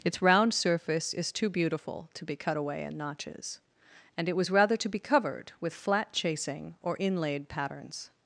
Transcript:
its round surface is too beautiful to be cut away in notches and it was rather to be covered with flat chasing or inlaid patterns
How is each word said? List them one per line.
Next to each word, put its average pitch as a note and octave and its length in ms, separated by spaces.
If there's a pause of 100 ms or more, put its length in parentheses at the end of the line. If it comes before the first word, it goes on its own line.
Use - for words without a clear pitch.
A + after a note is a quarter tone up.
its - 160
round G3 320
surface E3 600
is E3+ 180
too - 180
beautiful E3 640
to - 100
be D#3 120
cut D#3 220
away D3 260
in D3 140
notches - 600 (560)
and E3+ 140
it F3 60
was F3+ 160
rather G3+ 260
to A3 100
be G3+ 120
covered A3+ 600
with E3 140
flat - 400
chasing D#3 720
or F3 160
inlaid D#3 500
patterns C#3+ 600 (140)